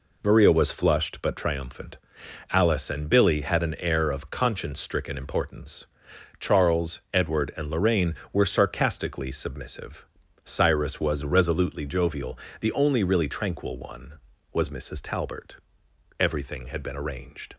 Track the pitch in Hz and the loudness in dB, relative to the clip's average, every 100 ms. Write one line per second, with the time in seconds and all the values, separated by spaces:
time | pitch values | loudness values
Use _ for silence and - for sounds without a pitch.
0 | _ _ 104 110 98 80 76 - 87 76 | _ _ 4 8 8 6 2 2 2 2
1 | - - 78 - 85 69 64 - - - | -2 -4 -4 -2 -4 -4 -6 -10 -14 -14
2 | _ - - - - 92 87 73 - 73 | _ -20 -18 -18 -2 4 4 4 0 -2
3 | 76 123 101 76 73 85 82 76 87 80 | 2 4 6 2 0 0 0 -2 -2 0
4 | 78 69 - - 123 - 73 69 - 76 | 0 -2 -8 -2 -2 -2 -4 -2 -2 -2
5 | - 71 65 87 - 57 65 - - _ | -4 -8 -4 -4 -4 -10 -12 -14 -14 _
6 | - - - - - 101 87 82 82 - | -20 -20 -20 -8 2 4 6 4 0 -6
7 | _ 92 80 78 71 - 76 82 107 110 | _ -2 0 0 -2 -6 -4 0 2 2
8 | 87 82 - 101 98 - 101 - 127 - | 0 -2 -4 2 4 6 4 2 -2 0
9 | 73 - 65 64 - 69 62 - - - | -4 -6 -6 -4 -6 -6 -8 -8 -10 -16
10 | - _ _ _ - - 85 78 73 - | -20 _ _ _ -4 2 4 4 0 0
11 | 76 76 73 92 85 82 87 87 71 - | 0 0 2 4 4 2 0 -2 -4 0
12 | 85 76 64 62 - - 110 127 147 131 | 0 -2 -8 -10 -14 -4 -2 2 2 4
13 | 92 92 78 - 101 82 65 64 - 58 | 2 2 0 -2 -4 -4 -8 -8 -10 -12
14 | 65 73 _ _ _ 82 76 69 - - | -16 -18 _ _ _ -2 -2 -4 -4 -6
15 | - 95 69 - - - _ _ _ _ | -4 -4 -4 -8 -14 -20 _ _ _ _
16 | _ - 90 78 69 67 62 67 67 69 | _ -2 0 0 -6 -10 -8 -8 -6 -6
17 | 73 64 65 - - | -6 -8 -12 -16 -16